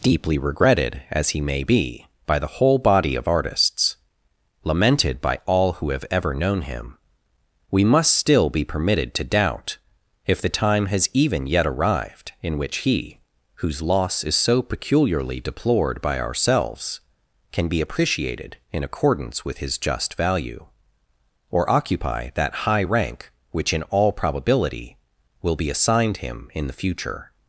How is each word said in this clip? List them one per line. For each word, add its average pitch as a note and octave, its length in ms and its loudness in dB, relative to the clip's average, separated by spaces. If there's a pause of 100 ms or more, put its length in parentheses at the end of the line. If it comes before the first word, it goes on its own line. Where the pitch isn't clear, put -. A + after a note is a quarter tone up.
Deeply D#2+ 380 2
regretted C#2+ 600 2 (100)
as D2+ 180 0
he D2+ 120 -2
may C#2 220 -2
be C2+ 460 0 (180)
by D2+ 140 2
the - 200 -6
whole C3+ 180 6
body F#2+ 380 4
of B1 120 -4
artists, - 720 0 (680)
lamented E2 560 2
by C2 260 -2
all F#2 280 2
who D2 160 -4
have C2+ 200 -4
ever E2+ 240 0
known F2+ 280 -2
him, B1 360 -10 (720)
we G2 140 4
must D3 320 4
still A2+ 340 4
be D2 140 -2
permitted D#2 500 -2
to - 120 -6
doubt F2+ 520 -2 (480)
if F#2 140 2
the F#2 100 -2
time G#2 360 0
has F#2+ 260 0
even G#2+ 360 0
yet D#2 200 2
arrived C#2 640 -2 (100)
in D#2+ 160 -2
which C#2+ 220 -4
he, - 400 -2 (360)
whose D2+ 260 -4
loss F#2 420 0
is D#2 140 -2
so B2 240 2
peculiarly D#2 800 0
deplored E2 600 0
by C#2+ 160 -2
ourselves, B1 840 -2 (500)
can E2+ 160 -2
be D#2+ 140 0
appreciated - 760 -4 (140)
in D2+ 120 -4
accordance C#2+ 600 -2
with C#2 140 -6
his C2+ 200 -6
just - 360 -4
value, E2+ 520 -2 (840)
or F2 220 0
occupy A#1+ 640 0
that - 180 -2
high G#2+ 300 0
rank F2 500 -2 (220)
which D#2+ 200 -2
in D#2 100 0
all G2+ 280 2
probability C#2+ 840 -2 (440)
will E2 140 0
be D2 160 -2
assigned A2+ 460 2
him A#1+ 360 -10
in D2+ 140 -4
the C2 60 -6
future. - 580 -6 (180)